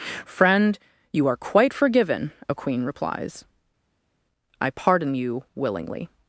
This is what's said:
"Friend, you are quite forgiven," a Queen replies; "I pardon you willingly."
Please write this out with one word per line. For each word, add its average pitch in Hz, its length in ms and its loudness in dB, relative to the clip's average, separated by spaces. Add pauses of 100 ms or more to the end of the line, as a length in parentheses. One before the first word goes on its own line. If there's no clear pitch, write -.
(240)
"Friend, 202 520 4 (360)
you 139 140 2
are 123 100 0
quite - 380 2
forgiven," 190 600 0 (160)
a - 80 -4
Queen 123 280 -4
replies; - 600 -8 (1160)
"I 135 100 -2
pardon 160 460 0
you 123 300 -4 (100)
willingly." 101 560 -6 (180)